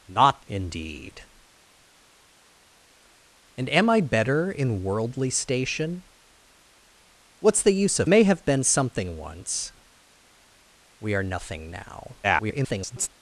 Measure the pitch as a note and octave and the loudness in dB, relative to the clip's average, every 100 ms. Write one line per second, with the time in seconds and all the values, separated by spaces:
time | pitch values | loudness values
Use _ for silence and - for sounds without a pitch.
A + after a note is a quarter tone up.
0 | - F#2+ C3+ - - G2+ F#2 E2 D#2+ D2 | -4 4 4 4 -8 -6 -6 -8 -10 -12
1 | G2 - - - _ _ _ _ _ _ | -16 -20 -20 -20 _ _ _ _ _ _
2 | _ _ _ _ _ _ _ _ _ _ | _ _ _ _ _ _ _ _ _ _
3 | _ _ _ _ _ - B2+ D3 A3+ A3+ | _ _ _ _ _ -8 0 2 4 2
4 | D3+ A2 A#2 D3 F3+ E3 C3 G2+ F#2+ G#2 | 2 2 2 0 -2 -2 -2 0 0 -2
5 | A#2 C3 C3 - - B2+ C3 - D#3+ F3+ | -2 -2 -2 -2 -2 -2 -2 -4 -6 -6
6 | - _ _ _ _ _ _ _ _ _ | -12 _ _ _ _ _ _ _ _ _
7 | _ _ _ _ G#3+ - A3 F#3+ G3 - | _ _ _ _ 2 4 2 4 2 2
8 | G#2+ G#3 G3 F3+ - C3+ B2+ - C3 - | 6 6 6 4 2 2 2 2 0 -2
9 | F#2 D#2+ D#2 E2 - - - - _ _ | -6 -8 -12 -12 -8 -6 -8 -14 _ _
10 | _ _ _ _ _ _ _ _ _ _ | _ _ _ _ _ _ _ _ _ _
11 | G#2+ G2+ F#2+ F2+ - E2 D#2+ E2+ - - | -4 -2 -2 -6 -8 -12 -12 -14 -14 -16
12 | - B2 G3+ F3+ G#2+ C#3+ C3 G#2 F#2 A#2+ | -18 -4 0 2 0 -4 -4 -4 -8 -8
13 | - _ | -10 _